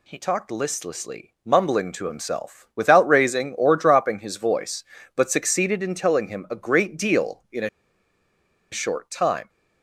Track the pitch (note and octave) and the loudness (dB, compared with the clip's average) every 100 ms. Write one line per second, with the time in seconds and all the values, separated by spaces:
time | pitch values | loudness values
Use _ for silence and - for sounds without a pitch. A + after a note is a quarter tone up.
0 | _ C3 - F#3+ - A2+ C#3+ - F2 - | _ -8 -4 -4 -4 -6 -4 -6 -10 -12
1 | - A#1 - _ A2 D3+ F3+ A2 F#2 - | -12 -14 -16 _ 2 2 4 -2 -2 -8
2 | F2+ D2+ - E2+ - - _ - A2 E3 | -10 -8 -6 -8 -8 -18 _ -2 6 6
3 | C#3 C#3+ C3 B2+ C#3 - C3 D#3 D#3+ C#3 | 8 4 4 0 -4 0 2 4 6 4
4 | B2 G2+ G#2+ F#2 A2+ F#2+ - - _ - | 4 -6 -8 -4 -2 -2 -2 -12 _ -20
5 | - - B2+ - - - F#3 G3+ F#3 F3+ | -10 -2 0 0 -2 -2 0 -2 -4 -2
6 | F#3 D3 G2+ G2+ F#2 A2+ A2+ D3 G3 D#3 | 2 0 -2 -10 -10 -10 0 2 0 -4
7 | G#3 C3+ B1 - _ B2 G#2+ _ _ _ | 0 0 0 -8 _ -6 -6 _ _ _
8 | _ _ _ _ _ _ _ - - E2+ | _ _ _ _ _ _ _ -8 -6 -6
9 | _ - E3 D#2 - _ _ _ | _ -2 -2 -2 -8 _ _ _